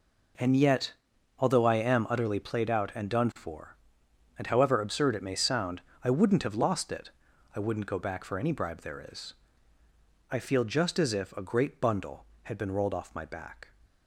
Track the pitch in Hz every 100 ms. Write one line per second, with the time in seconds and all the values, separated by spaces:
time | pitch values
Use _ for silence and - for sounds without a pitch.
0 | _ _ _ - 127 131 143 131 - -
1 | _ _ _ - 131 123 117 113 117 123
2 | 107 120 113 101 - 120 110 113 101 117
3 | 101 117 120 - 87 78 82 - _ _
4 | _ _ _ - 120 117 135 120 104 -
5 | 147 107 95 92 - 127 92 90 - -
6 | 127 135 208 196 113 104 156 185 - 85
7 | - _ _ _ _ - 104 107 101 95
8 | 98 92 - 95 147 156 87 85 78 71
9 | 76 - - - _ _ _ _ _ _
10 | _ _ _ 123 - 131 113 143 175 -
11 | 143 104 95 - 92 117 147 - 120 101
12 | 80 69 - - - 110 98 98 101 92
13 | - 82 80 82 78 - - _ _ _